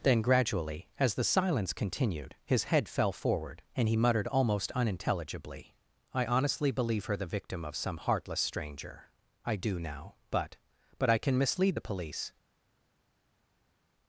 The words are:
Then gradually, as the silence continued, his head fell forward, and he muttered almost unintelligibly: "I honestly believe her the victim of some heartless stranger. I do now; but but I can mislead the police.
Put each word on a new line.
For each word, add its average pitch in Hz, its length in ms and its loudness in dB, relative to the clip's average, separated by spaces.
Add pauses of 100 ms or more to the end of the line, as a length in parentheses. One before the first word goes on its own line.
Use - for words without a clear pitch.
Then 123 180 4
gradually, 107 760 2
as 131 160 2
the 120 100 0
silence 170 480 2
continued, 95 640 -2 (100)
his 123 200 2
head 143 240 2
fell 104 240 0
forward, 80 500 -2 (120)
and 113 140 2
he 110 80 4
muttered 113 320 4
almost 117 420 2
unintelligibly: 85 1040 -4 (380)
"I 127 120 0
honestly 131 460 0
believe 113 340 0
her 104 120 -2
the 95 80 -4
victim 87 400 -4
of 76 100 -8
some 87 220 -4
heartless 92 420 -2
stranger. - 680 -8 (340)
I 113 120 -2
do 92 240 -2
now; 78 360 -8 (140)
but 85 280 -2 (400)
but 120 120 2
I 113 80 4
can 131 200 2
mislead 160 400 2
the 131 60 -2
police. 90 520 -6 (1800)